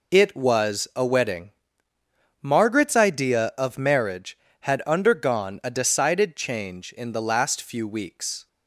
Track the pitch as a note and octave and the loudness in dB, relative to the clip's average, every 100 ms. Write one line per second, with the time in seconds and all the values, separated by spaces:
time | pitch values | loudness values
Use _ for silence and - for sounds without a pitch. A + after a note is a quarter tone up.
0 | _ F#3 G3+ C#3 B2+ A2+ G#2+ G2+ - - | _ 4 4 2 2 2 0 -2 -6 -4
1 | B2+ B2+ A2+ F2 G2 _ _ _ _ _ | 0 2 0 -4 -10 _ _ _ _ _
2 | _ _ _ _ C#3 D3 A3+ C4 C#4+ A#3+ | _ _ _ _ 0 4 4 2 2 4
3 | G#3 C#3+ C3 A#2 A2+ - C3 C3+ C#3 C#3+ | 2 2 0 2 0 -2 -6 -2 0 2
4 | G#2+ F#2 F#2+ - _ _ - C#3 - E3 | 0 -6 -12 -20 _ _ -4 -2 0 2
5 | G3+ E3+ C#3 A#2 F#2+ G2 B2 B2 B2 - | 2 2 0 -2 -4 -8 -6 -2 -2 0
6 | C#3+ F3+ G#3 - - A#2 F#2+ F2+ - - | 2 2 0 -2 -8 -6 -8 -10 -14 -12
7 | A#2+ A2+ A2 A2+ C#3 - - A#2+ G#2+ G#2+ | -6 -4 0 0 0 -4 -6 -6 -4 -6
8 | F2+ _ - - _ _ | -8 _ -10 -10 _ _